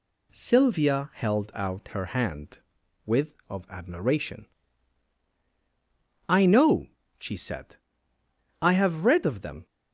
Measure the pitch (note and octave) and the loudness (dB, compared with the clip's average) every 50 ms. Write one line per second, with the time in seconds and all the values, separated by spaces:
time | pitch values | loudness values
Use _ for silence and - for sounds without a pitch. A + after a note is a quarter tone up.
0 | _ _ _ _ _ _ _ - - - A#3 B3+ C#4 B3+ F3+ D#3+ D3 C#3+ C#3 C#3 | _ _ _ _ _ _ _ -12 0 2 4 4 4 4 2 2 0 2 2 0
1 | C#3+ - _ - - G#2+ G#2+ G#2+ G2+ - - A2 G2 F#2+ F#2 F#2+ _ - - G2+ | -4 -8 _ -4 -2 0 0 0 -2 -6 -8 -6 -4 -4 -4 -6 _ -8 -6 -6
2 | F#2 F2 - B2+ B2 F#2+ D#2 D2 D2+ - - _ _ _ _ _ _ _ _ _ | -6 -4 -2 -2 -2 -2 -4 -8 -12 -16 -18 _ _ _ _ _ _ _ _ _
3 | _ G#2+ A2 C3 D3+ D3+ _ _ _ _ G#2 F#2+ F2+ - - F#2 E2+ F2 E2+ F2 | _ 0 0 0 0 -4 _ _ _ _ -12 -12 -12 -12 -14 -14 -12 -12 -10 -4
4 | F#2+ A#2+ D3+ D3+ - - - - - _ _ _ _ _ _ _ _ _ _ _ | -2 0 0 0 -2 -8 -12 -14 -18 _ _ _ _ _ _ _ _ _ _ _
5 | _ _ _ _ _ _ _ _ _ _ _ _ _ _ _ _ _ _ _ _ | _ _ _ _ _ _ _ _ _ _ _ _ _ _ _ _ _ _ _ _
6 | _ _ _ _ _ - E3+ G3 G3 F3+ F#3+ B3 D4+ D#4 D3 E2+ C2+ - _ _ | _ _ _ _ _ 0 2 4 6 6 6 6 6 4 2 0 -2 -10 _ _
7 | _ _ _ _ - - G#2+ F#2 - - D#2+ C2+ C#2 _ - _ _ _ _ _ | _ _ _ _ -10 -8 -8 -8 -6 -8 -8 -10 -10 _ -20 _ _ _ _ _
8 | _ _ _ _ _ _ _ _ _ _ _ _ D#3+ F3 F#3 F#3 G3 F#3 E3 D#3 | _ _ _ _ _ _ _ _ _ _ _ _ 0 2 2 2 2 0 -2 0
9 | E3 A3+ D#4 F4 - D#3+ B2 F#2+ - D#2 C#2+ - - _ _ _ _ _ | 2 2 2 2 0 -2 -4 -4 -10 -12 -12 -12 -16 _ _ _ _ _